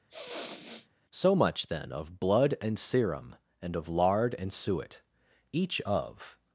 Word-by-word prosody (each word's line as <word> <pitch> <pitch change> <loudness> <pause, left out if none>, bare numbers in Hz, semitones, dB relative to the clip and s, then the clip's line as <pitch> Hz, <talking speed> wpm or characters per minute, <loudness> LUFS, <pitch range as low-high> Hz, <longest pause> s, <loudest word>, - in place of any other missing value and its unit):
So 185 +2 +4
much 190 - +3
then - - -6
of 80 +4 -10
blood 125 +10 +5
and 110 0 -2
serum, 115 - 0 0.3
and 85 0 -6
of 85 -1 -5
lard 95 +8 +3
and 95 -4 -7
suet. - - -2 0.5
Each 175 +6 0
of - - -4
100 Hz, 130 wpm, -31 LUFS, 90-125 Hz, 0.5 s, blood